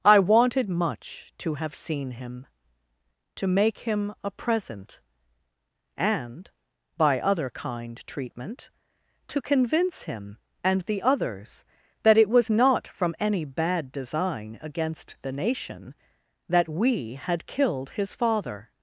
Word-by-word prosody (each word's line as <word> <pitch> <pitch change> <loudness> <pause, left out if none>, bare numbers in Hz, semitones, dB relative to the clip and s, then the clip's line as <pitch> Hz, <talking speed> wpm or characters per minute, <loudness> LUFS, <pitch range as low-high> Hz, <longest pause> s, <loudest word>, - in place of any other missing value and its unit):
I 210 +2 +10
wanted 235 +5 +5
much 170 -3 -4
to 160 -2 -2
have 155 +1 -5
seen 140 -5 -4
him, 125 +1 -10 0.9
to - - -3
make 200 +3 +3
him 210 -2 -2
a 200 - -3
present, 195 - -4 1.0
and, 120 +10 -2 0.5
by 145 -5 +4
other 165 -9 0
kind 120 0 -8
treatment, 130 - -8 0.6
to 285 - 0
convince 290 +7 +2
him 100 0 -9 0.2
and 190 +1 +3
the 200 +2 -3
others 100 - -1 0.4
that 220 0 +8
it 220 -2 +8
was 240 -1 +5
not 245 +3 +4
from 170 -3 -2
any 210 -6 0
bad 160 0 -2
design 135 -5 -4
against 160 +1 -5
the 135 - -5
nation, 205 - -3 0.6
that 175 -1 +4
we 170 - 0
had 170 +6 -3
killed 140 - -1
his 200 -1 -3
father. 205 - -1
175 Hz, 125 wpm, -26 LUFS, 130-215 Hz, 1.0 s, I